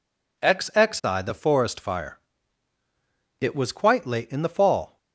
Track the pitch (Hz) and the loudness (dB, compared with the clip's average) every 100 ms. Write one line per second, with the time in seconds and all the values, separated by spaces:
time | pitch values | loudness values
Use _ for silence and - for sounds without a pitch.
0 | _ _ _ _ 143 185 - 214 214 - | _ _ _ _ 0 0 0 2 2 2
1 | 107 92 95 110 156 143 113 - - 90 | -2 -2 -4 -2 2 2 2 -4 -6 -6
2 | 73 - _ _ _ _ _ _ _ _ | -8 -16 _ _ _ _ _ _ _ _
3 | _ _ _ _ 131 143 123 - 156 - | _ _ _ _ -6 -4 -6 0 2 2
4 | 127 117 120 135 160 - 196 113 78 _ | 0 -6 -4 -6 -4 2 2 2 -4 _
5 | _ | _